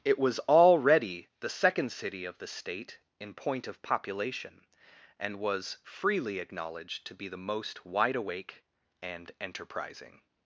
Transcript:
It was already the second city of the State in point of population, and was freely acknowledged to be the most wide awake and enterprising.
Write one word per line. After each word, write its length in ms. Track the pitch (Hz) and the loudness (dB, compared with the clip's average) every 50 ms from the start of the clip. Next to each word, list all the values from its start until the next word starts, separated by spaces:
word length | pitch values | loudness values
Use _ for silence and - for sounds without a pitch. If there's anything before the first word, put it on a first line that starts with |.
| _ | _
It 140 | 139 139 | 2 4
was 220 | - 135 131 113 - | 4 4 2 2 0
already 880 | - - 147 165 170 180 180 156 123 139 156 156 120 95 90 87 - _ _ _ | 2 6 8 10 10 10 8 8 8 6 6 6 6 0 -8 -10 -12 _ _ _
the 80 | - 113 | -8 -8
second 420 | - - - 185 - - 143 117 | -2 4 4 4 4 4 -2 -2
city 340 | - - 113 98 92 92 90 | -6 -6 -8 -8 -6 -6 -8
of 140 | 90 87 _ | -8 -8 _
the 80 | 95 | -12
State 500 | - - - - 92 90 95 117 - - - _ _ _ _ | -10 -10 -10 -8 -8 -8 -8 -10 -14 -16 -20 _ _ _ _
in 160 | 104 104 95 | -14 -14 -14
point 320 | - - 147 135 127 - | -6 -4 -4 -4 -2 -6
of 140 | 113 98 _ - | -10 -12 _ -2
population, 840 | - 127 110 - 101 98 98 104 131 127 - - 92 - - _ _ _ _ - - - - - - _ _ | -2 -2 -2 -2 -6 -6 -4 -4 -4 -6 -8 -10 -12 -16 -20 _ _ _ _ -20 -20 -20 -20 -20 -20 _ _
and 180 | 98 104 101 | -6 -6 -6
was 400 | 101 104 104 98 95 92 - - - _ | -2 -2 0 0 0 -4 -8 -12 -14 _
freely 560 | - - - - 202 208 190 135 110 98 92 | -20 -12 0 0 2 2 2 -2 -2 -4 -6
acknowledged 680 | 87 - - 87 82 82 82 82 85 87 - - _ | -6 -8 -8 -8 -6 -6 -8 -10 -10 -10 -12 -10 _
to 100 | - 95 | -14 -12
be 120 | 92 101 | -12 -10
the 100 | 95 92 | -10 -10
most 480 | 92 92 98 107 107 107 - - - _ | -8 -6 -4 -4 -4 -4 -8 -12 -14 _
wide 300 | 90 90 101 110 123 131 | -4 2 2 2 2 2
awake 480 | 127 104 98 87 92 98 - - - _ _ _ _ _ _ _ _ | -2 -4 -4 -6 -6 -8 -12 -18 -20 _ _ _ _ _ _ _ _
and 320 | - 90 87 85 85 85 - _ | -12 -10 -10 -10 -12 -16 -12 _
enterprising. 840 | - 95 90 - 87 _ - 87 80 82 - - 62 57 - - _ _ _ _ _ | -10 -10 -8 -10 -12 _ -6 -6 -6 -6 -12 -16 -18 -20 -20 -20 _ _ _ _ _